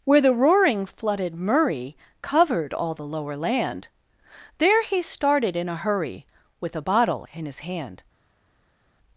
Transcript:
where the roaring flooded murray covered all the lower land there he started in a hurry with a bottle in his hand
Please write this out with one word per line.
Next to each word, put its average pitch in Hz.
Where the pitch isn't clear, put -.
where 285
the 262
roaring 254
flooded 196
murray 180
covered 277
all 165
the 151
lower 147
land 156
there 415
he 381
started 277
in 175
a 170
hurry 160
with -
a 160
bottle 185
in 160
his 143
hand 156